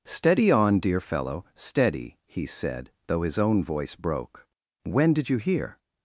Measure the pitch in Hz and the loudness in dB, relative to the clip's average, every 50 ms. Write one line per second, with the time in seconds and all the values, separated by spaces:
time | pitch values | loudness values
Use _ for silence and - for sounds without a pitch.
0 | _ - - - - 165 - - 226 208 147 110 107 104 101 95 - 95 90 92 | _ -10 -10 0 2 2 4 4 4 4 6 6 6 4 4 2 2 2 0 0
1 | - - 82 73 65 62 71 87 - _ _ - - - - 147 127 107 73 65 | -2 -2 -4 -4 -2 -4 -6 -8 -10 _ _ -14 -14 -4 0 2 2 2 0 -4
2 | 60 58 _ _ _ _ - 90 76 65 - - - 76 64 62 64 - _ _ | -10 -12 _ _ _ _ -8 -8 -8 -8 -8 -6 -6 -6 -6 -8 -12 -16 _ _
3 | _ - 82 82 85 82 - 110 104 107 110 101 80 76 78 73 73 - - - | _ -4 -2 -2 -2 -2 0 0 2 2 2 0 0 -2 -4 -4 -6 -6 -10 -6
4 | - 85 76 67 62 _ _ - _ _ _ _ _ _ _ _ _ 82 85 127 | -4 -4 -4 -4 -6 _ _ -20 _ _ _ _ _ _ _ _ _ -4 0 2
5 | 151 165 156 151 131 - 131 113 107 185 185 156 67 - - _ _ _ _ _ | 2 4 2 2 0 -2 -4 -2 0 -2 -2 -2 -4 -6 -12 _ _ _ _ _